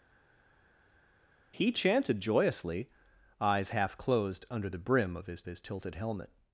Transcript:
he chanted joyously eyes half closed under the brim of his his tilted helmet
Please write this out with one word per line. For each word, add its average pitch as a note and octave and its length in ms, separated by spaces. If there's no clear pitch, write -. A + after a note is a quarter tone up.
he B2 160
chanted F3+ 480
joyously G#2+ 720
eyes G2+ 320
half G2+ 280
closed G#2 520
under G#2 200
the F#2 80
brim G2 400
of F2 80
his F2 180
his F2 160
tilted F#2 340
helmet G2+ 380